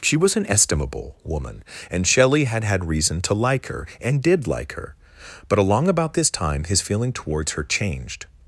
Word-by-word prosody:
She 150 - +3
was 195 +5 +3
an 215 -3 -1
estimable 100 -9 +1
woman, 75 -6 -9 0.3
and 90 +1 -2
Shelley 130 - +5
had 115 -3 -3
had 95 -5 -2
reason 80 +1 0
to 100 - 0
like 125 +4 0
her, - - -9
and 135 +4 -1
did 170 -5 +2
like - - -5
her; - - -13 0.5
but 105 - +2
along 105 - +3
about 165 -4 +1
this 165 -4 +3
time 75 -3 -3
his 95 +1 +2
feeling 115 +6 -3
towards 75 -7 -4
her - - -6
changed. 65 -2 -4
105 Hz, 190 wpm, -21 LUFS, -, 0.5 s, Shelley